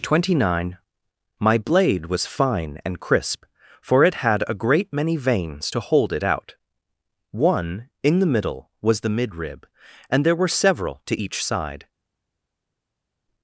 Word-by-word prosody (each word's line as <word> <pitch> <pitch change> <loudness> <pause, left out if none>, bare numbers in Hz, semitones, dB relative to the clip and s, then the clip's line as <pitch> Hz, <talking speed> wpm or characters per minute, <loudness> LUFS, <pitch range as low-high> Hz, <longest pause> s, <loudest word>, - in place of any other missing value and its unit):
Twenty 165 - +2
nine" 90 +1 -2 0.6
My 110 +2 +4
blade 110 - +2
was 90 0 -1
fine 95 - -2
and 90 0 -6
crisp, - - 0 0.4
for 130 +2 +4
it 180 - +5
had 110 -4 +1
a 110 - -3
great 150 - +1
many 155 +3 -1
veins 90 - -2
to - - -2
hold - - +2
it - - -3
out. - - -2 0.8
One, 90 +9 -1
in 160 +7 +4
the 175 -7 +3
middle 95 - -3
was 110 0 +2
the 110 - -2
midrib 105 -8 -5 0.5
and 135 +3 +3
there 170 0 +4
were 185 0 +1
several 195 +2 +1
to - - -2
each 100 -3 -4
side. - - -4
115 Hz, 145 wpm, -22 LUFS, -, 0.8 s, it